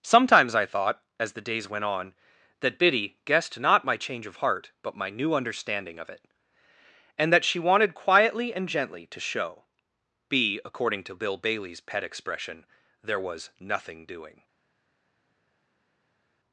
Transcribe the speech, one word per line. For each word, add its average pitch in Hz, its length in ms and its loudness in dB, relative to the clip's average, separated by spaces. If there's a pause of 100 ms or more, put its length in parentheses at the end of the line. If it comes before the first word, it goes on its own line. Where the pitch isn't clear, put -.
Sometimes 202 520 6
I 107 100 4
thought, 101 380 -2 (160)
as 110 140 -2
the 107 120 -12
days 113 240 -6
went 104 160 -4
on, 95 300 -4 (460)
that 123 180 -2
Biddy 131 460 0
guessed 156 340 0
not 156 260 4
my 127 120 -2
change 117 280 -10
of 98 120 -12
heart, 101 340 -2 (100)
but - 160 -8
my 98 140 -4
new 143 240 -2
understanding 104 640 -6
of 82 100 -12
it: - 160 -18 (960)
and 160 120 2
that 175 140 6
she - 140 -2
wanted 185 340 4
quietly 220 580 4
and 190 160 -4
gently 123 380 -4
to - 140 -16
show 85 460 -6 (600)
be, 110 380 0
according 104 380 -2
to 98 100 -14
Bill 98 240 -4
Bailey's 98 440 -6
pet 101 220 -6
expression, 82 640 -10 (380)
there 104 160 -4
was 87 400 -8
"nothing 90 480 -8
doing." 80 340 -16 (2000)